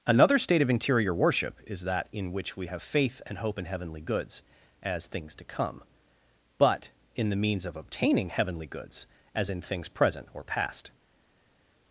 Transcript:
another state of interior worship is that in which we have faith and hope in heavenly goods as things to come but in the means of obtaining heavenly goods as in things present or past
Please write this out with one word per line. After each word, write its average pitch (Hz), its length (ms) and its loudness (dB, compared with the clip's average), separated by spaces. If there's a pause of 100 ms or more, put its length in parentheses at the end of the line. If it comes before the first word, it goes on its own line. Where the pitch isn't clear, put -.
another 160 320 8
state 165 240 4
of 123 60 4
interior 113 440 4
worship 92 540 2
is 90 140 -6
that 92 300 -2
in 98 200 -4
which 92 260 -6
we 92 100 -6
have 87 140 -8
faith 139 460 0
and 101 100 -8
hope 107 220 -2
in 90 60 -6
heavenly 85 360 -6
goods 87 400 -4 (400)
as 90 240 -4
things 80 300 -8
to - 80 -16
come - 400 -6 (760)
but 117 320 4 (260)
in 110 140 0
the 101 60 0
means 101 320 0
of 80 80 -8
obtaining 104 540 0
heavenly 87 360 -2
goods 69 400 -10 (300)
as 101 160 0
in 90 100 -4
things 87 300 -6
present 82 420 0
or 76 100 -10
past - 500 -6 (1000)